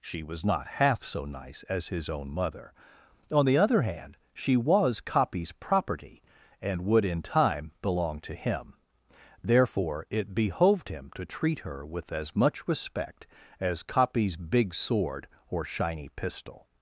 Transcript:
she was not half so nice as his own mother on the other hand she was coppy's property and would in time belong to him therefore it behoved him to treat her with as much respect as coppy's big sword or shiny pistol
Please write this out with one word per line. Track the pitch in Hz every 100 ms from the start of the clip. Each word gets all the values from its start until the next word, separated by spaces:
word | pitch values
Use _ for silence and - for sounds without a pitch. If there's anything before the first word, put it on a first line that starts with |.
she | - 80
was | 78 82
not | 95 85 -
half | - 139 123
so | - 71
nice | 71 69 - - -
as | 95 -
his | 90 80
own | 76 69
mother | 78 90 67 - _ - - _ _ _
on | 151 135
the | 139
other | 214 233
hand | 113 82 73 - _
she | - - 127
was | 123 196 151 117
coppy's | - 147 131 90 87
property | - - 196 - 78 80 - _ _ _ _
and | 101 92 92
would | 113 98
in | 85
time | - 156 131 78 80 _
belong | 98 90 82 76
to | -
him | 78 127 87 60 - _ _ _ - - -
therefore | 95 120 127 - 85 76 -
it | 110 104
behoved | 98 107 90 185 202 -
him | 76 69 -
to | -
treat | - 160 160
her | 80 69 76
with | 85 -
as | 80 78 101
much | 135 - -
respect | 156 - - - - - - - -
as | 92 87
coppy's | - - 127 120 104 82
big | 82 123 104
sword | - - 113 80 69 - _ _
or | 87
shiny | 78 - 82 80 71
pistol | - 92 - - - _ _